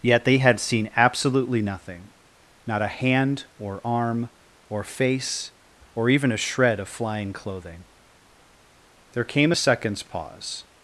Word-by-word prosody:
Yet 120 0 +4
they 130 +1 +6
had 125 -4 +6
seen 110 -2 -1
absolutely 125 0 +3
nothing 95 -3 -7 0.6
not 105 -2 -1
a - - -1
hand, 135 +4 +1
or 100 -1 -10
arm, 120 0 -2 0.4
or 105 -1 -5
face, 130 +5 -2 0.4
or 115 +1 0
even 140 -1 +4
a 110 - -3
shred 120 +1 +2
of 100 - -8
flying 105 -3 -6
clothing. 90 -4 -12 1.3
There 120 - -1
came 145 +6 +3
a 170 - +3
second's 105 - +1
pause. - - -10
120 Hz, 140 wpm, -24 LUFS, 105-130 Hz, 1.3 s, they